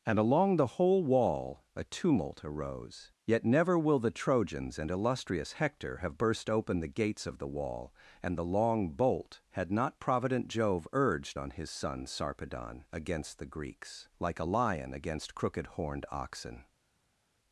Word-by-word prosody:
And 110 -3 +2
along 140 - +6
the 145 +1 +2
whole 185 +1 +6
wall 115 - +3
a - - -5
tumult - - +1
arose. 70 -4 -8 0.2
Yet 115 0 +3
never 170 +9 +6
will 155 -3 +5
the 115 -1 +1
Trojans 80 - 0
and 75 - -4
illustrious 120 +8 -1
Hector 65 - -2
have 80 -2 -5
burst 110 +2 +1
open 110 -5 +1
the 80 - -4
gates 105 +8 -2
of - - -8
the 70 - -7
wall, 65 -3 -6 0.3
and 90 -1 -3
the 85 - -2
long 105 +1 +2
bolt, 70 - 0
had 90 -1 -4
not 120 +8 +1
provident 130 -2 +1
Jove 100 -7 +1
urged 75 - +1
on 70 -1 -6
his - - -9
son, 65 0 -5
Sarpedon, - - -7
against - - -5
the - - -9
Greeks, 70 -5 -11
like - - -2
a 80 - -2
lion 90 - +1
against 75 +2 -6
crooked - - -3
horned 70 -2 -5
oxen. - - -9
90 Hz, 160 wpm, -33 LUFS, -, 0.3 s, along